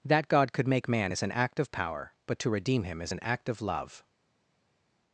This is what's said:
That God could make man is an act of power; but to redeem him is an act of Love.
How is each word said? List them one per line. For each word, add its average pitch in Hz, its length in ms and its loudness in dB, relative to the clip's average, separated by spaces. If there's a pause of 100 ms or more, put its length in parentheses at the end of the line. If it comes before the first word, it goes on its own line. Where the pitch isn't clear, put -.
That 151 260 2
God 139 220 6
could 123 160 0
make 131 200 2
man 107 260 0
is 92 120 -2
an 98 100 -2
act 123 260 0
of 143 140 -2
power; 82 400 -6 (120)
but 123 140 -4
to 127 120 -2
redeem 107 340 0
him 82 160 -8
is 87 120 -6
an 90 120 -6
act 120 260 -4
of 117 140 -6
Love. 78 420 -6 (1080)